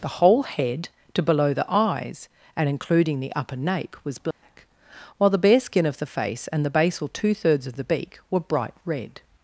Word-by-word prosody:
The - - -7
whole 190 +9 +8
head 140 - -4 0.2
to - - +2
below 150 -3 +3
the - - -1
eyes 215 +2 0 0.3
and 160 -2 +2
including 155 +1 +1
the 135 +1 -6
upper 140 -2 -5
nape 165 +7 -3
was 140 -4 -6
black, - - -10 0.5
while 200 0 +7
the 195 - +2
bare 205 +6 +7
skin 200 -9 0
of 145 -3 -2
the 150 - -5
face 120 -2 -5
and 155 -2 -1
the 145 - -3
basal 160 -1 +2
two 210 +7 0
thirds 155 -9 +2
of 125 - -9
the 135 - -6
beak 170 +5 -3
were 185 - +2
bright 150 -8 -3
red. - - -6
155 Hz, 205 wpm, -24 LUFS, 140-185 Hz, 0.5 s, whole